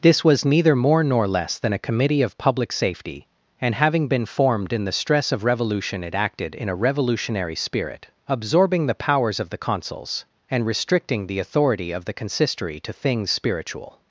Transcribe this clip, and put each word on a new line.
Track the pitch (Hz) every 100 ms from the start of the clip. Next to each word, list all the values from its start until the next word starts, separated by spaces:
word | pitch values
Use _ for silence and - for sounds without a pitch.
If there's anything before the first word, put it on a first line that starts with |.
This | 165 160
was | 160 139
neither | 139 151 160
more | 131 131 160
nor | 151 123 101
less | 95 85 -
than | 110
a | 101
committee | - 110 139 147
of | 113 -
public | 139 123 120
safety, | - 104 87 - 71 _ _ _ _
and | 123
having | 113 156 160 143
been | 131
formed | 113 - 135 110 92
in | 113
the | 98
stress | - - 147 -
of | 113
revolution | 113 120 113 104 - 98
it | 85
acted | 95 104 - 82
in | - 104
a |
revolutionary | 92 120 143 123 113 - 104 87
spirit, | 80 - 110 78 - - _ -
absorbing | 127 107 160 185 175 143
the | 107
powers | - 143 117 104
of | 95
the | 120
consuls, | - 101 - - - - - _ _
and | 127
restricting | 113 110 - 180 - 113 92
the | 95
authority | 90 151 143 101 87
of | 87
the | 87
Consistory | - 107 - 147 - 90 76
to | -
things | - 139 120 98
spiritual. | - 123 87 - - - _ _